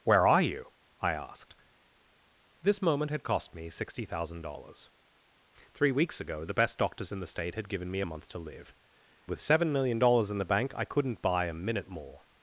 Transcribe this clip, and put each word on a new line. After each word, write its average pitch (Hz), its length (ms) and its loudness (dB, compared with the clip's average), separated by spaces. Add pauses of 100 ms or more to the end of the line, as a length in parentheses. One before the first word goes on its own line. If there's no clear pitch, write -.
"Where 98 240 8
are 156 140 8
you?" 76 300 -2 (280)
I 87 140 2
asked. 71 420 -10 (1040)
This 202 200 0
moment 147 300 2
had 147 120 -6
cost - 320 -2
me 82 140 -8
sixty - 360 -6
thousand 85 380 -6
dollars. 71 460 -12 (840)
Three 143 180 2
weeks 143 300 -2
ago 78 240 -6
the 92 80 -6
best 117 240 2
doctors 101 340 -2
in 98 80 -4
the 90 80 -4
state 87 280 -4
had 104 140 -6
given 90 200 -4
me 95 120 -2
a 98 40 0
month 80 260 -8
to 90 100 -10
live. 76 360 -12 (540)
With 85 120 -4
seven 156 320 2
million 131 260 0
dollars 120 320 4
in 104 80 -2
the 95 60 0
bank 104 320 0
I 113 80 -4
couldn't 135 380 -2
buy 90 240 2
a 82 60 -4
minute 95 360 -4
more. 71 340 -12 (200)